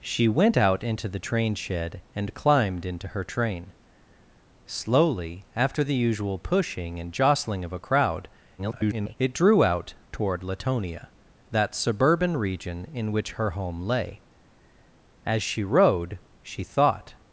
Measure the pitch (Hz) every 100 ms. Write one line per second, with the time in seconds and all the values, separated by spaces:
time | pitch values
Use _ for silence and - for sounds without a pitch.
0 | - - 113 113 214 202 101 95 117 110
1 | 101 92 - 113 113 104 - 90 82 92
2 | - 107 101 - 147 147 104 90 90 87
3 | 95 104 90 - 117 90 87 - _ _
4 | _ _ - _ _ _ - - - 127
5 | 165 98 85 90 - 110 135 - 139 135
6 | 117 107 101 95 - 190 - - 85 85
7 | 85 90 135 143 - 98 87 90 - 139
8 | 117 82 - - _ - 98 - 107 110
9 | 101 - 131 123 180 214 104 87 - -
10 | _ - 104 87 92 95 131 131 92 82
11 | - _ _ _ _ 110 104 - 123 107
12 | 135 165 180 156 101 92 92 85 92 139
13 | 107 107 - - 107 90 92 85 92 123
14 | 90 - _ _ _ _ _ _ _ _
15 | _ _ - 113 - - 98 139 185 92
16 | 87 98 - _ - - 123 - 143 95
17 | - - _